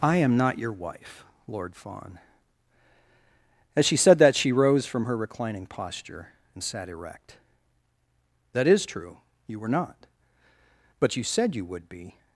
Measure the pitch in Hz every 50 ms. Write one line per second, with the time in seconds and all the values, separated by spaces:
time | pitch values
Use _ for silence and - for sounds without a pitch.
0 | - 151 170 180 151 127 120 123 127 131 - - 117 117 107 92 87 82 - -
1 | - - - - - - _ _ _ - 110 104 90 92 92 - - 101 98 -
2 | - 95 92 85 - _ _ _ _ _ _ _ _ _ _ _ _ _ _ _
3 | _ _ _ _ _ _ _ _ _ _ _ _ _ _ _ 156 147 - 165 139
4 | - 190 180 156 156 139 135 - - 139 123 127 135 139 139 139 123 - - 123
5 | 113 120 123 113 110 - - - 120 113 107 95 95 - - - 98 87 - -
6 | - - - 80 - - _ _ _ _ _ 95 - - - 104 92 90 87 82
7 | 85 80 - - _ - - _ _ _ _ _ _ _ _ _ _ _ _ _
8 | _ _ _ _ _ _ _ _ _ _ _ 120 131 160 196 208 - - - -
9 | 85 87 87 _ _ _ _ _ _ - 110 107 110 110 131 170 175 - - _
10 | - _ _ _ _ _ _ _ _ _ _ _ _ _ _ _ _ _ _ _
11 | 135 123 - 131 110 - - 226 240 233 147 110 92 87 90 87 85 _ 92 87
12 | 87 92 _ _ _ _ _